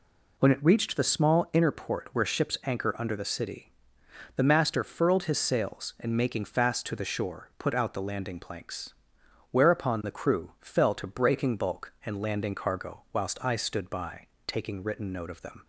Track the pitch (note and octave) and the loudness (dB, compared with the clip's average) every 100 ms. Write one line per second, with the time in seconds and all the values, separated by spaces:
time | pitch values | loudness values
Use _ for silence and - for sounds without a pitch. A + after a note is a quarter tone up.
0 | _ _ _ _ C#3 C3+ D3 G#3+ - - | _ _ _ _ 4 6 6 4 2 0
1 | C3 - D#3 E3 - E3 E3 - - G#2 | 0 2 4 4 4 4 4 0 -6 -6
2 | - A#2+ G#2+ - - - - B2 A2+ - | -2 -2 0 0 -2 -2 -4 -2 -2 -2
3 | A#2 G#2 G2+ - G#2 F#2+ - _ _ _ | -4 -4 -4 -4 -4 -6 -14 _ _ _
4 | _ - - - C3+ D#3 D#3 - - - | _ -20 -8 2 4 4 4 -2 -4 0
5 | E3+ F#3 E3+ D3 - B2 G2+ - - - | 2 2 0 -2 0 0 -2 -6 -14 -8
6 | A2+ A#2 A#2+ A2+ G2+ - B2 A#2 - G#2+ | -2 0 0 -2 -2 0 0 0 -6 -6
7 | G2 - G2 E2 - _ C#3+ B2+ A2+ G2+ | -4 -2 -4 -6 -18 _ -2 0 -2 -2
8 | G2 G2+ F#2+ F2 - F2 - - - _ | -4 -4 -6 -8 -10 -14 -12 -12 -12 _
9 | _ _ _ _ _ B2+ D3+ E3+ C3 A2+ | _ _ _ _ _ 6 6 6 0 -2
10 | G#2 - - G2 E2 _ - - B2+ G2+ | -4 -2 2 2 -2 _ -4 2 2 0
11 | F#2+ - B2+ C#3 C3+ G#2+ F#2+ E2+ - _ | -8 0 2 2 0 0 -2 -4 -12 _
12 | - G2+ G#2+ G#2 G#2 G2 G2 F#2 F2+ - | -8 -4 -2 -2 -2 -2 -2 -2 -6 -14
13 | _ A2 F#2+ - B2+ A#2 - G#2+ F2+ F#2 | _ -4 -4 -4 -2 -2 -2 -4 -4 -6
14 | E2+ - - _ - A#2 - G2 G2+ G#2+ | -6 -10 -20 _ -6 -6 -6 -6 -4 -4
15 | G2+ F#2 E2+ E2+ - - | -4 -4 -6 -10 -12 -16